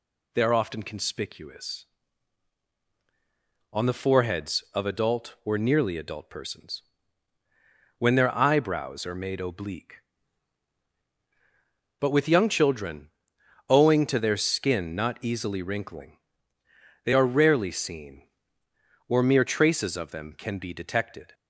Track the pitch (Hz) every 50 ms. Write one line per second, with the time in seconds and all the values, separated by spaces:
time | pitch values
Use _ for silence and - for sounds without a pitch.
0 | _ _ _ _ _ _ _ 123 113 113 120 113 107 - - 113 107 - 107 101
1 | - - - - 107 - - - 80 71 71 - - - - - - _ _ _
2 | _ _ _ _ _ _ _ _ _ _ _ _ _ _ _ _ _ _ _ _
3 | _ _ _ _ _ _ _ _ _ _ _ _ _ _ - 104 117 123 120 -
4 | - 135 135 131 120 117 92 80 76 - - - - _ - 101 98 101 98 -
5 | 110 113 120 117 - - - _ _ 110 107 107 107 123 143 156 131 98 85 80
6 | 73 - 78 76 - _ - 76 67 - - - - 85 - - _ _ _ _
7 | _ _ _ _ _ _ _ _ _ _ _ _ _ _ _ _ _ _ _ _
8 | 120 120 123 131 127 123 - 110 127 143 151 151 123 98 87 78 69 65 67 -
9 | - 90 90 90 95 95 95 92 92 90 87 90 101 101 92 78 _ - - -
10 | _ _ _ _ _ _ _ _ _ _ _ _ _ _ _ _ _ _ _ _
11 | _ _ _ _ _ _ _ _ _ _ _ _ _ _ _ _ _ _ _ _
12 | 135 139 143 143 139 156 165 175 214 214 - - 156 139 135 113 101 87 78 73
13 | 69 _ _ _ _ _ _ _ _ _ _ _ _ - 131 139 151 156 156 151
14 | 151 - - 117 107 110 104 101 - - - - - 139 127 101 87 82 82 95
15 | 110 120 117 - - 117 120 113 - 107 98 95 87 92 101 104 98 - 90 76
16 | 69 71 _ _ _ _ _ _ _ _ _ _ _ _ _ _ _ - _ _
17 | _ 120 123 135 135 123 123 143 151 156 151 123 101 90 82 - - - 85 80
18 | 73 71 67 69 _ _ _ _ _ _ _ _ _ _ _ _ _ _ _ _
19 | _ _ 120 123 123 131 139 135 123 - - - 156 156 160 - 107 92 82 87
20 | 82 76 - 80 76 78 76 - - 110 101 92 95 90 85 - 85 - - 117
21 | 113 - - - - - - _ _